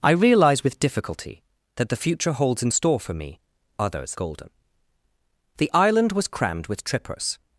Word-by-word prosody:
I 145 - +6
realise 170 - +6
with 135 -3 -2
difficulty 145 -3 -4 0.3
that 120 -2 -2
the 125 - -1
future 170 +7 -1
holds 135 -5 -1
in 120 - 0
store 150 +2 +2
for 95 - -8
me 75 -4 -12 0.4
others - - -4
golden. 80 -5 -9 1.1
The 150 - 0
island 220 +3 +4
was 200 -1 -1
crammed 85 -3 -4
with - - -7
trippers. - - -4
140 Hz, 160 wpm, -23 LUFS, 110-170 Hz, 1.1 s, I